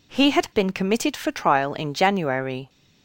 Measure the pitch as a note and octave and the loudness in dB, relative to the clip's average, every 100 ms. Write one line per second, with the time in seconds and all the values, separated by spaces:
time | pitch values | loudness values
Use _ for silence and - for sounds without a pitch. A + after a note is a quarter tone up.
0 | _ - C#4 C#4+ - - F#3+ - F#3+ A3+ | _ 2 4 4 0 -2 -2 -2 0 0
1 | D4+ - - - F3+ C#3 C#3 - D3+ C#3 | -2 -4 -6 -2 2 2 0 -4 -6 2
2 | F#3+ G3+ D3 C3 C3 C3 C3+ _ _ _ | 2 2 0 -2 -4 -8 -12 _ _ _